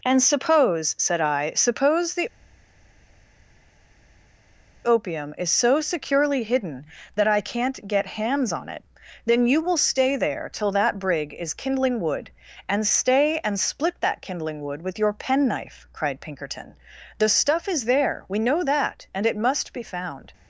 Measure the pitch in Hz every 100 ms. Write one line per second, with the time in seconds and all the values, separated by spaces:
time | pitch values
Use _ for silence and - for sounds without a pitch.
0 | 254 262 - 285 - 320 240 165 156 -
1 | - 175 151 143 151 - - 233 277 320
2 | 339 349 339 _ - - - - - -
3 | - - - _ - - _ _ _ _
4 | _ - _ _ _ _ - - 240 233
5 | 202 160 147 - 175 - 240 294 302 339
6 | - 277 285 277 214 247 190 131 147 -
7 | - - 208 208 208 233 254 262 202 202
8 | - - 220 285 233 143 - 80 - -
9 | - - - 240 240 294 330 339 - -
10 | 262 277 170 127 - - 208 196 226 196
11 | 190 165 147 - 165 - 269 269 262 240
12 | 165 135 - - - - - 208 214 -
13 | - 262 302 320 214 202 - - 330 -
14 | 196 - - 180 156 151 143 143 180 185
15 | 214 208 - 269 269 147 - - - -
16 | 147 135 - 143 135 - - - - -
17 | - - 214 - - 330 392 330 220 262
18 | 240 127 - 208 226 320 277 294 165 -
19 | - 196 220 208 233 285 - 254 226 180
20 | 180 139 - -